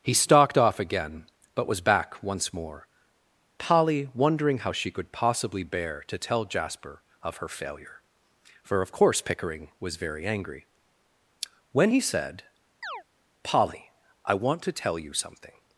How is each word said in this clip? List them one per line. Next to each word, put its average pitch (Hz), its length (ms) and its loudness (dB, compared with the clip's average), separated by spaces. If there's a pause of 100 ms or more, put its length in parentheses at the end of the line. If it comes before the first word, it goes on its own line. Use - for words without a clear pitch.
He 123 100 0
stalked 147 440 8
off 117 220 6
again, 80 480 -4 (260)
but - 140 -2
was 98 120 -2
back 98 440 2
once 98 280 -4
more, 78 360 -12 (720)
Polly 160 560 2
wondering 147 440 2
how 98 120 -4
she - 180 -6
could 87 220 -8
possibly 101 500 -2
bear 82 460 -6
to 98 100 -8
tell 113 280 -2
Jasper 80 580 -8 (180)
of 82 160 -8
her 82 100 -8
failure, 73 540 -12 (640)
for 98 180 0
of 92 100 -4
course - 300 4
Pickering 80 480 -6 (100)
was 87 180 -8
very 80 280 -8
angry; 95 400 -6 (1040)
when 175 200 4
he 254 100 2
said, 78 440 -6 (1000)
"Polly, - 480 0 (340)
I 101 80 0
want 127 300 0
to 185 100 -6
tell 85 260 -4
you 73 140 -12
something." - 400 -10 (240)